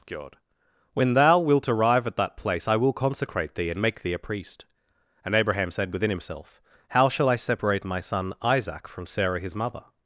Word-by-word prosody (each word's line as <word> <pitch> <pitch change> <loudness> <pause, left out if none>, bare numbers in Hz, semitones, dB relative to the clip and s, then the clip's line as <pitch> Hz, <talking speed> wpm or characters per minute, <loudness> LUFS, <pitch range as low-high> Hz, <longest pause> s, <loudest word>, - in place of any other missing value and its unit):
God: - - -12 0.6
"When 125 -1 +2
thou 150 +6 +8
wilt 145 -5 +2
arrive 120 +2 +3
at 115 - -6
that - - -2
place, - - -3
I 110 - +4
will 130 +4 +2
consecrate 135 +1 -3
thee 85 -1 -3
and 85 +4 -5
make 110 0 0
thee 90 - -3
a 90 - -4
priest." 100 -5 -9 0.6
And 100 +3 -1
Abraham 100 -4 +2
said 90 0 -3
within 110 - 0
himself, 90 -4 -8 0.3
"How 130 +2 +5
shall 135 +1 +1
I 125 - +4
separate 105 -4 -1
my 90 -1 -4
son 95 0 -4
Isaac 120 0 -1
from 90 - -12
Sarah 90 0 -1
his 95 +1 -9
mother?" 115 +2 -5
110 Hz, 195 wpm, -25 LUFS, 95-125 Hz, 0.6 s, thou